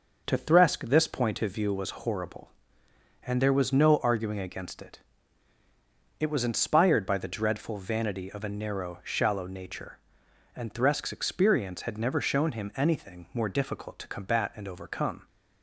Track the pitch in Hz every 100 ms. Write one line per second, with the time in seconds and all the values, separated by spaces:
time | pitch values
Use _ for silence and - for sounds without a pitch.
0 | _ _ - 131 - 170 170 - 120 143
1 | - - 113 - 104 104 104 98 95 -
2 | - 101 90 - - _ _ _ _ _
3 | _ _ - 127 135 135 127 131 156 151
4 | 120 117 107 104 92 95 90 - 92 -
5 | _ _ _ _ _ _ _ _ _ _
6 | _ _ 151 147 120 110 - 151 190 127
7 | 98 98 92 - 107 107 - 104 95 113
8 | 110 98 92 101 104 104 107 101 90 87
9 | - - 117 101 92 95 92 - - -
10 | _ _ _ _ _ - 117 - 131 147
11 | - 104 - - 202 160 98 92 - 107
12 | 117 151 - 139 156 113 101 - 156 160
13 | - 90 87 117 107 - - 107 - -
14 | - - 95 113 104 - 98 90 87 -
15 | 147 87 - _ _ _